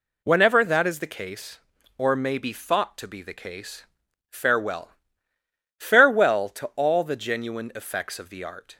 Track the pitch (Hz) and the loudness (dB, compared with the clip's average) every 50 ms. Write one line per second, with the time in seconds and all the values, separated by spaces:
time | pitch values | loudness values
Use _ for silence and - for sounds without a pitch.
0 | _ _ _ _ _ 143 165 175 190 226 240 233 233 175 156 156 175 180 165 151 | _ _ _ _ _ 2 4 6 6 6 6 4 2 4 0 0 0 0 -4 -4
1 | 151 - - - 98 92 98 - - - - _ _ _ _ _ _ _ _ - | -10 -10 -10 -12 -10 -10 -10 -14 -14 -18 -18 _ _ _ _ _ _ _ _ -2
2 | 131 131 135 135 131 135 135 131 120 123 107 - - - 170 202 202 - _ - | -2 0 0 0 -2 -4 -4 -4 -6 -8 -8 -10 -2 0 0 0 0 -4 _ -16
3 | - 98 104 98 87 92 87 - - 98 87 92 101 - - - - _ _ _ | -16 -14 -14 -14 -14 -16 -18 -14 -14 -14 -14 -12 -14 -16 -18 -18 -20 _ _ _
4 | _ _ _ _ _ _ - - - 127 120 117 107 104 90 82 - - _ _ | _ _ _ _ _ _ -14 -2 0 2 2 2 0 -2 -6 -6 -10 -16 _ _
5 | _ _ _ _ _ _ _ _ _ _ _ _ _ _ _ _ - - 220 240 | _ _ _ _ _ _ _ _ _ _ _ _ _ _ _ _ -2 6 8 8
6 | 269 277 226 220 202 135 110 101 101 101 _ - 139 - _ - 143 151 165 175 | 8 8 8 6 6 6 4 2 0 -4 _ -12 -12 -10 _ -2 0 2 2 2
7 | 170 151 143 117 107 117 117 117 117 117 113 113 113 117 - 110 - - - 110 | 0 -2 -6 -6 -4 -4 -4 -4 -4 -8 -8 -8 -10 -10 -12 -14 -12 -6 -6 -6
8 | - - - - 92 87 98 92 90 82 87 92 _ - - | -6 -6 -10 -12 -14 -14 -12 -12 -12 -12 -12 -14 _ -20 -20